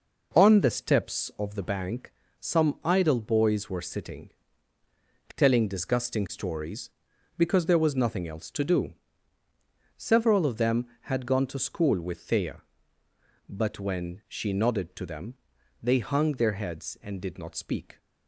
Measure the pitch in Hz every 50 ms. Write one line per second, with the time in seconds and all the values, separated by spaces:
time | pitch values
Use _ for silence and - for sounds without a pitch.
0 | _ _ _ _ _ _ - 151 190 214 220 208 156 123 - - _ - 147 120
1 | - - - - - - _ - 104 104 104 104 92 - 101 95 92 92 110 127
2 | - - _ _ _ _ _ _ - - - 165 160 151 135 - _ 156 180 190
3 | 185 160 131 120 110 - 113 110 110 110 107 104 - - 95 87 87 - - 104
4 | 90 - 76 73 - - _ _ _ _ _ _ _ _ _ _ _ _ _ _
5 | _ _ _ _ _ _ - - 147 135 127 120 110 95 98 90 - - 123 123
6 | - - - 110 101 - - - - 92 82 78 78 80 101 - - - _ _
7 | _ _ _ _ _ _ _ - 170 165 - 185 160 165 175 160 160 151 131 131
8 | 123 113 - 101 87 82 78 82 - - _ - 143 151 180 147 - 87 85 _
9 | _ _ _ _ _ _ _ _ _ _ _ _ _ _ _ _ _ _ _ _
10 | - - 226 233 226 233 214 196 165 135 113 107 117 113 113 120 120 - - _
11 | _ - 131 131 127 123 131 131 139 - - 135 - - - - 170 143 110 90
12 | 82 90 85 - - - 120 107 92 78 71 82 _ _ _ _ _ _ _ _
13 | _ _ _ _ _ _ _ _ _ - 101 98 113 104 - - 98 101 95 90
14 | 90 87 87 101 _ _ - - - 104 95 98 110 120 117 107 90 - _ -
15 | 95 80 80 76 85 113 131 _ _ _ _ _ _ _ _ _ 113 117 131 127
16 | 107 - 139 143 156 156 143 127 117 110 98 98 107 90 85 80 - - - -
17 | - 104 101 92 92 95 85 - 82 80 - - - - 123 90 - _ - _
18 | _ _ _ _ _